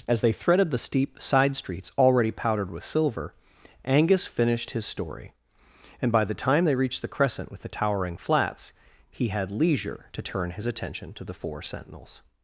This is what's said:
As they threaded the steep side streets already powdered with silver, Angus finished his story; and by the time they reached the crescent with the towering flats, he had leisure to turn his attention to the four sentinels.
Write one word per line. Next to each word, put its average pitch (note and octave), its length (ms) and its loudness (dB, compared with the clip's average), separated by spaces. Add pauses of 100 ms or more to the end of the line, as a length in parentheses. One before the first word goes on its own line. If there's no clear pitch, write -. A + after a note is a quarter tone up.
As A#2+ 140 2
they A#2 120 4
threaded F3 400 2
the B2 60 0
steep - 420 -2
side C3+ 360 2
streets - 420 -8
already B2+ 340 6
powdered G#2 400 -2
with E2+ 120 -8
silver, B2+ 500 -2 (520)
Angus D#3+ 420 4
finished A#2 440 0
his A2+ 140 -2
story; C2+ 480 -8 (680)
and B2 100 2
by G#2+ 140 4
the G2+ 80 -4
time D3+ 320 2
they C#3+ 100 4
reached B2+ 260 0
the A#2 60 -6
crescent - 440 -2
with G2 100 -12
the G#2 60 -8
towering G2 500 -2
flats, - 560 -2 (380)
he A#2 180 -2
had G2 220 -2
leisure C3 600 -2
to - 80 -6
turn F2+ 300 -4
his G2+ 160 -6
attention - 460 -6
to - 100 -12
the F2+ 100 -8
four D2+ 280 -8
sentinels. - 600 -6 (220)